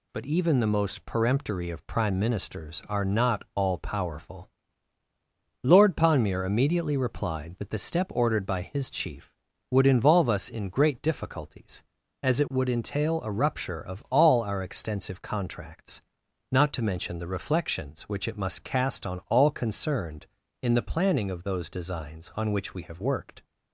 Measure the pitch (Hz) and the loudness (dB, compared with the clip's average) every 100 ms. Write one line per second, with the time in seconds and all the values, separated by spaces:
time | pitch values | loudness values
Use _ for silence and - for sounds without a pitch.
0 | _ - 117 165 170 135 110 104 101 - | _ -8 -2 0 4 4 4 2 0 -4
1 | - 117 113 139 - 92 87 82 - 117 | -4 0 2 2 0 -4 -4 -6 -4 0
2 | 107 92 113 110 - 87 78 - - 104 | 2 2 2 0 -4 -8 -10 -12 -4 -2
3 | 98 104 123 104 - - 98 90 - 104 | 0 2 2 0 -4 -2 -2 -2 -4 -4
4 | 90 78 - 92 90 _ _ _ _ _ | -4 -6 -12 -14 -16 _ _ _ _ _
5 | _ _ _ _ _ _ 127 185 208 156 | _ _ _ _ _ _ 6 8 8 4
6 | 165 147 107 92 95 107 143 175 156 139 | 4 4 4 2 2 2 2 0 0 -2
7 | 127 - 95 80 80 90 101 98 - 170 | -2 -2 -4 -4 -8 -10 -6 -4 0 0
8 | 185 123 120 110 98 92 - 143 135 - | -2 0 2 2 0 -4 -2 -4 -4 -6
9 | - 69 - _ _ _ _ 131 135 127 | -8 -10 -18 _ _ _ _ 4 6 6
10 | 123 175 131 101 - 117 98 123 151 123 | 6 6 4 2 0 -4 -4 2 2 2
11 | 143 - - - 76 - - - _ _ | -4 -2 -8 -8 -10 -14 -16 -16 _ _
12 | _ _ 135 123 143 131 127 120 - 147 | _ _ 0 0 2 0 0 0 -2 -2
13 | 151 165 113 101 147 - - 80 - 98 | 0 -2 -2 0 0 -2 -8 -8 -6 -10
14 | - 135 165 123 104 101 95 - - 104 | -2 4 6 4 2 -2 -2 -4 -2 -4
15 | - 92 - 107 92 - 78 - - - | -4 -8 -4 -2 -2 -6 -12 -14 -12 -12
16 | _ _ _ _ _ 131 147 - 110 92 | _ _ _ _ _ 2 2 0 -2 -2
17 | - 87 85 92 - 160 - - 71 - | -4 -6 -4 -6 0 -2 0 -6 -8 -12
18 | - 101 - 104 92 - - 131 131 - | -6 -4 -4 -4 -4 -4 -2 -2 0 -2
19 | 95 92 _ 117 147 - 113 - 156 135 | -6 -8 _ 2 4 2 -2 -2 0 -2
20 | 85 76 - _ _ _ 120 120 - 165 | -4 -10 -16 _ _ _ 2 2 2 0
21 | 196 147 101 87 98 92 85 92 85 85 | 2 2 0 -4 -2 -4 -4 -6 -4 -6
22 | 78 80 - - 110 104 - 92 - 85 | -8 -12 -8 -2 0 0 -2 -10 -10 -6
23 | 113 123 - - _ _ _ | -2 -2 -6 -20 _ _ _